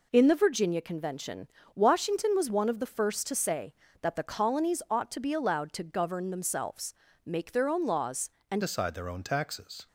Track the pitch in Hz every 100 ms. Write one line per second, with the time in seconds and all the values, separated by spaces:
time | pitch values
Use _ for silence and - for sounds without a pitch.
0 | _ 240 269 320 403 233 190 170 - 165
1 | 151 135 - 95 - _ - - 214 339
2 | - 403 427 381 277 202 214 226 247 -
3 | 208 - - 277 - 151 101 _ _ _
4 | 170 - - - 214 277 330 349 - 226
5 | 226 - 269 311 233 156 151 - 165 196
6 | 175 180 185 185 180 170 127 - - -
7 | _ _ - 156 - 247 269 339 294 160
8 | 123 131 - _ _ 202 196 - 90 82
9 | 87 90 - 143 151 - - - -